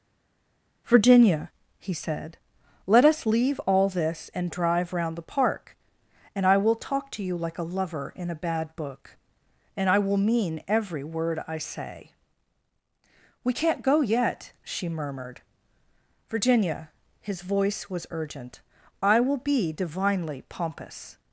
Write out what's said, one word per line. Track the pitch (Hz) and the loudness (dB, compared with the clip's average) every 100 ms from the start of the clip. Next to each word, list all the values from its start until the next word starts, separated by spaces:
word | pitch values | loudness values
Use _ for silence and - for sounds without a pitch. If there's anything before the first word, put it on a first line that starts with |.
| _ _ _ _ _ _ _ _ | _ _ _ _ _ _ _ _
"Virginia," | - 233 233 247 226 156 165 _ _ _ | 4 6 8 8 8 4 -4 _ _ _
he | - | -8
said, | 175 - 151 165 - _ _ _ _ - | -6 -4 -6 -6 -14 _ _ _ _ 4
"let | 226 | 6
us | 294 311 | 6 4
leave | 220 226 254 269 | 0 2 0 -2
all | - 190 196 | 0 2 2
this | 185 156 170 - | 0 -2 -4 -8
and | 185 175 | -6 -6
drive | - 170 175 175 | -2 0 0 0
round | 175 165 | -2 -4
the | 165 - | -6 -6
park | - 240 - - _ _ _ _ _ - | 0 0 0 -12 _ _ _ _ _ -10
and | 202 185 | 0 4
I | 196 | 4
will | 208 226 | 4 0
talk | - 277 277 | -2 -4 -4
to | - | -8
you | 185 175 | -4 -4
like | 165 170 | -4 -6
a | |
lover | 170 185 180 156 139 | -6 -4 -4 -4 -8
in | - 175 | -8 -8
a | 165 | -4
bad | 170 165 156 - | -4 -2 -4 -6
book | 143 135 - _ _ _ _ _ _ - | -8 -10 -20 _ _ _ _ _ _ -4
and | 190 | 2
I | 202 | 2
will | 196 196 | 2 0
mean | 202 240 185 160 - | 2 2 0 -4 0
every | 220 196 160 | -2 0 -8
word | 147 160 165 160 - | -6 -4 -2 -2 -6
I | 160 | -8
say." | - - 127 85 - _ _ _ _ _ _ _ _ _ _ _ _ _ | -8 -10 -10 -12 -18 _ _ _ _ _ _ _ _ _ _ _ _ _
"We | 247 | -4
can't | 247 320 262 | 0 0 0
go | 262 302 | 2 2
yet," | 226 233 214 - - _ | 2 0 0 -4 -16 _
she | - - 175 | -12 -8 -6
murmured. | 160 147 135 127 123 _ _ _ _ _ _ _ _ _ | -4 -6 -6 -12 -14 _ _ _ _ _ _ _ _ _
"Virginia," | 220 240 240 185 151 156 _ _ _ | 0 4 4 2 -2 -8 _ _ _
his | - 185 | -8 -8
voice | 180 202 196 - - | -2 0 0 -2 -8
was | 180 - | -8 -6
urgent | 165 156 139 123 - _ _ _ _ | -8 -8 -8 -12 -16 _ _ _ _
"I | 196 226 | 2 2
will | 254 277 | 2 -2
be | 285 285 165 | 0 0 0
divinely | 151 175 165 196 196 160 139 | -2 -4 -2 0 0 -4 -8
pompous." | - - 165 - - - - - _ | -12 -6 -6 -6 -14 -14 -18 -20 _